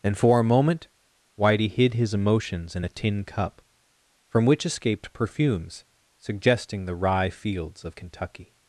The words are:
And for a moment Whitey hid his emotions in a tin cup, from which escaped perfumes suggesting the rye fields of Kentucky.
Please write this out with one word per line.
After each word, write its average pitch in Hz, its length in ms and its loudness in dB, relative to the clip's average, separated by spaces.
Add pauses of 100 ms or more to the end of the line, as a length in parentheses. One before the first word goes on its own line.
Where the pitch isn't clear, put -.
And 104 140 0
for 120 220 6
a 117 40 2
moment 139 440 2 (500)
Whitey 107 320 2
hid 123 240 2
his 117 200 0
emotions 101 640 -2
in 90 100 -4
a 87 60 -6
tin 101 360 -4
cup, - 360 -6 (640)
from 117 180 2
which 147 200 2
escaped - 480 -4
perfumes 104 720 -4 (320)
suggesting 104 680 -2
the 90 100 -6
rye 95 360 0
fields 87 540 -8
of 82 140 -14
Kentucky. - 600 -14 (140)